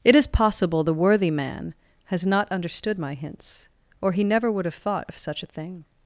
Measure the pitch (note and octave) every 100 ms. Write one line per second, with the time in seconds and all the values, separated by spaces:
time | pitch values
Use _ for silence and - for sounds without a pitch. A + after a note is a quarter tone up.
0 | A#3 A#3+ - - G#3+ - F3 D#3+ D#3 D#3+
1 | F#3 G#3 F3+ D3+ C3+ - E3+ - _ _
2 | _ F3+ F3+ G3 G#3 F#3+ E3+ - G#3+ G3+
3 | C#3+ C#3+ D3 - - - - _ _ _
4 | F#3+ F3+ G3+ A3 A#3 G3+ E3+ - G#3 F#3+
5 | - - - D3+ - - D#3+ F3+ D#3 _